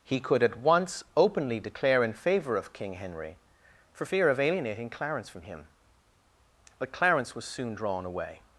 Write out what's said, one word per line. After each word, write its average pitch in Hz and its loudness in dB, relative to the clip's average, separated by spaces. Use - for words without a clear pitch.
He 135 -2
could 131 4
at 113 2
once 165 2
openly 151 2
declare 127 2
in 113 0
favor 156 0
of - -4
King 98 -8
Henry, 87 -10
for - -8
fear 180 2
of 131 2
alienating 120 -2
Clarence 147 -6
from 90 -16
him. 80 -14
But 127 -6
Clarence 165 0
was 117 -12
soon 120 -6
drawn 98 -4
away. 82 -8